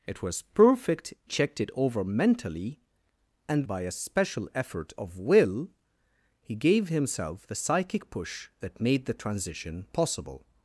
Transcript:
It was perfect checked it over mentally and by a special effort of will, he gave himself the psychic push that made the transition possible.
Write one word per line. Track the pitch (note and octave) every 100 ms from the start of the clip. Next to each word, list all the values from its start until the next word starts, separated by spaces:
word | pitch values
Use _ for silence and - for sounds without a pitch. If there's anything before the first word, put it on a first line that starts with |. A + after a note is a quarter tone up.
| -
It | G2
was | - -
perfect | - - A3+ B3+ - D#3+ - -
checked | _ - D3 -
it | G#2
over | - C3 A#2
mentally | F#2+ G#2 G#3+ A#3+ F#2 D#2+ G#2 D3 _ _ _ _ _ _ -
and | D3+
by | A#2 F#2+
a | F2+
special | - - - F#3+ - G2+
effort | C3 C3 F2 D2+ -
of | G2 F2+
will, | G2+ G#3 A#2+ G2+ F3 _ _ _ _ _ _ _
he | -
gave | A2 D3 A3 F#3
himself | D#3+ C#3 - D#2+ F2 _
the |
psychic | A2 - E3+ F#3 G#3 -
push | A2 E2 - - _
that | F#2+ -
made | A#2 C3+ B2+
the |
transition | A2+ G#2+ G#2 F2 D#2 F2 E2+ G2+
possible. | - E3 - D#2+ C2+ _ _